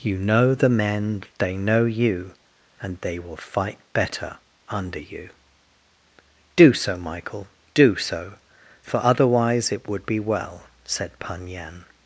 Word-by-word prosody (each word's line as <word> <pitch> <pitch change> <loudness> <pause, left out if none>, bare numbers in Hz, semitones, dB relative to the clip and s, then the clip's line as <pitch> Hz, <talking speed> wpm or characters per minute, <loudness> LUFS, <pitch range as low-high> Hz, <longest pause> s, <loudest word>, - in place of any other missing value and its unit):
You 100 -4 -2
know 115 +7 +3
the 130 -1 +4
men, 105 -3 -1
they 90 - -2
know 110 +4 +2
you, 110 -6 -1 0.5
and 95 -2 -9
they 85 0 -5
will 85 -2 -13
fight - - -5 0.2
better - - -3 0.3
under 95 -4 -6
you." - - -14 1.3
"Do - - +11
so, 90 - -2
Michael, 85 +4 -10 0.3
do 135 -9 +7
so, - - -5 0.5
for - - -3
otherwise 120 -2 +3
it 100 - -6
would 100 -2 -6
be 110 -1 -1
well," 105 0 -5 0.2
said - - -5
Pan 90 +1 -10
Yan. 90 -1 -13
105 Hz, 140 wpm, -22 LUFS, 90-115 Hz, 1.3 s, Do